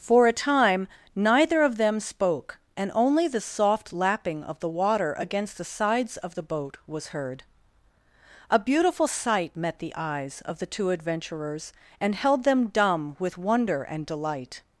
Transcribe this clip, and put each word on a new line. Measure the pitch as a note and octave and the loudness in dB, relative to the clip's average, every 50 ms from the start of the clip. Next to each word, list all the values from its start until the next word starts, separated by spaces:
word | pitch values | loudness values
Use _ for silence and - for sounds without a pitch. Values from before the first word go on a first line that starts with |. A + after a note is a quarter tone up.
For | - - A#3 B3 A#3+ | 4 6 6 8 8
a | A#3 A#3 | 6 4
time | - - C#4+ C#4+ C#4 B3 G3+ F#3 F#3 F#3+ - - - _ _ _ | 2 0 2 4 4 4 4 4 2 -2 -6 -10 -20 _ _ _
neither | G3 G3+ G#3+ A#3 C4+ D#4+ D#4+ E4 D#4+ | 0 2 4 6 6 4 4 4 4
of | D4+ C#4 A#3 | 4 2 2
them | G#3+ A3 G#3+ G#3+ G#3+ | 2 0 0 0 -2
spoke | - - - _ G3 F3+ D#3+ C3 - - - _ _ _ _ | -6 -8 -4 _ 0 2 2 0 -4 -14 -20 _ _ _ _
and | - G3 G3 - | -6 -6 -2 0
only | A3 A#3+ C4+ C#4+ D#4+ F4 | 2 2 4 4 2 2
the | D#4+ B3+ G#3+ | 0 -2 -4
soft | - - - - G#3 G3+ G#3+ - - - - | -6 -6 -2 0 2 2 2 0 -4 -10 -6
lapping | F3 F#3 F#3+ G3+ A3 _ F#3 D#3 D3+ D3 | -2 0 0 -2 -2 _ -8 -8 -8 -10
of | - D#3 _ | -12 -10 _
the | - | -6
water | E3 E3 E3+ F#3+ G3+ A3 G#3+ F3+ D3+ - - | -6 -2 0 0 2 2 2 0 -2 -2 -4
against | F3 F3+ G3 G3+ G#3 G3+ - - | -6 -4 -4 -4 -4 -6 -8 -12
the | F3 | -12
sides | - - - G#3+ G#3 A3+ B3 B3+ A3 - | -12 -4 -2 0 0 0 0 -2 -4 -8
of | - - F3 - | -10 -10 -8 -8
the | F3+ | -10
boat | D#3+ - D#3+ D3+ C#3+ C#3 - - _ | -8 -6 -6 -6 -6 -8 -12 -16 _
was | - D#3 D#3 - - | -10 -10 -10 -8 -8
heard. | - D3+ C#3 C3 B2+ C3 - _ _ _ _ _ _ _ _ _ _ _ _ _ _ _ _ - - - - _ | -8 -6 -6 -6 -8 -10 -16 _ _ _ _ _ _ _ _ _ _ _ _ _ _ _ _ -20 -20 -20 -2 _
A | - | 0
beautiful | A3+ G3 B3 C4+ D#4 F4+ F#4 - - D#4+ | 2 2 2 2 4 4 4 4 2 0
sight | - - - - A#3+ A3 G3 E3+ C#3+ _ | 0 0 -4 -2 0 0 0 0 -4 _
met | E3 E3 E3 D#3+ | -4 -4 -4 -4
the | _ E3+ D#3+ - | _ -10 -8 -6
eyes | - D#3+ D#3 D3 C#3+ C#3 C#3 - - - | -6 -6 -4 -4 -4 -6 -8 -10 -12 -10
of | - E3+ | -10 -8
the | - F#3 | -8 -8
two | - - - G3+ F#3 | -8 -4 -2 0 0
adventurers | F#3 E3 D#3 E3 E3 E3 D#3+ - E3+ D#3 D3+ D3+ D3+ D#3 - - _ _ _ - - _ | 0 -2 -2 -4 -4 -4 -6 -8 -8 -8 -6 -6 -6 -8 -10 -14 _ _ _ -20 -8 _
and | G3+ G3+ G3+ | -2 -2 -2
held | - - C#4 C#4 C4 B3 | 2 2 2 2 4 4
them | C#4 C4+ B3+ A#3+ G#3 | 2 4 4 2 2
dumb | - G#3+ G#3 G3 F3 D#3+ D3 D3 C#3+ _ | 2 2 4 4 2 0 -2 -6 -6 _
with | F#3 F3+ - | -4 -4 -4
wonder | F3 F3+ G3+ A3+ A#3+ A#3+ G3+ E3 C#3 C3 | -4 -2 0 0 2 2 0 -2 -2 -4
and | - D#3 D#3 D3+ | -6 -8 -8 -6
delight. | - E3 D3 D3+ D#3 D3+ C3+ B2+ _ - - _ _ _ _ | -6 -6 -4 -4 -4 -4 -6 -8 _ -16 -20 _ _ _ _